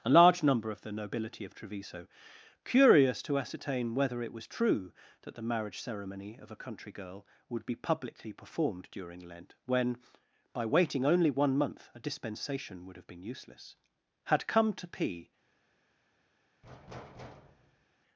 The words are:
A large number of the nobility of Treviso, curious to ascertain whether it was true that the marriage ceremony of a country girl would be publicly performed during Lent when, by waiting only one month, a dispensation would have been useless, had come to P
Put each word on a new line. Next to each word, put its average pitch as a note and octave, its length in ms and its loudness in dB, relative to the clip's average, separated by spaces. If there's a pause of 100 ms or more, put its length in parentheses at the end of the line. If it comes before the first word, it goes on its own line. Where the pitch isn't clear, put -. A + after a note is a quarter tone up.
A A#2+ 60 0
large F3 320 10
number A#2+ 300 2
of G#2 100 -8
the A2 100 -8
nobility G#2+ 540 -6
of F#2 80 -14
Treviso, G2 540 -10 (560)
curious E3+ 600 6
to C#3+ 140 -2
ascertain B2+ 580 -4
whether B2 260 0
it A2+ 120 -6
was A2 140 -12
true B2 440 0 (320)
that - 120 -10
the A2 80 -8
marriage A2+ 360 -2
ceremony G2+ 580 -8
of G#2 120 -18
a A2 60 -12
country G#2+ 360 -12
girl F#2+ 340 -12 (240)
would A#2 160 -6
be A#2+ 100 -4
publicly - 580 -6
performed G#2 580 -4
during F2+ 280 -10
Lent F2 360 -16 (100)
when, B2 320 0 (560)
by A#2+ 120 -2
waiting C3+ 400 2
only E3 260 4
one C3+ 260 2
month, C#3 360 -2
a A#2+ 60 -18
dispensation A#2 840 -8
would F#2 120 -14
have F2+ 100 -18
been F2+ 160 -14
useless, - 520 -12 (500)
had - 220 2
come A3 260 4
to - 140 -12
P F2+ 440 -6 (2750)